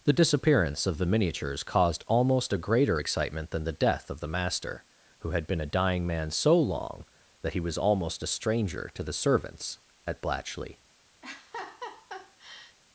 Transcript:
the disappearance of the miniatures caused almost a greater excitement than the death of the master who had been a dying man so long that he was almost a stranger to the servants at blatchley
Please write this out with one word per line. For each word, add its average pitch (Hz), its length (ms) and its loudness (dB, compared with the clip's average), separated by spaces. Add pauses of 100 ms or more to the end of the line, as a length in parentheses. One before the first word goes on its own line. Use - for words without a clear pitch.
the 143 100 4
disappearance 127 720 4
of 82 100 0
the 90 80 2
miniatures 85 560 0
caused 87 460 2
almost 127 440 2
a 101 60 2
greater 104 420 2
excitement 76 540 -2
than 80 140 -2
the 78 80 0
death 87 380 0
of 78 100 -6
the 78 80 -6
master - 560 -4 (360)
who 82 100 -4
had 82 140 -2
been 90 160 -2
a 76 60 -4
dying 92 400 0
man 80 240 -2
so 156 260 4
long 92 480 -2 (380)
that 80 100 -2
he 87 80 -2
was 82 160 -4
almost 87 460 0
a 82 40 -6
stranger 104 680 -2
to - 80 -8
the 76 100 -4
servants - 680 -2 (280)
at 85 140 -6
blatchley 71 580 -6 (2250)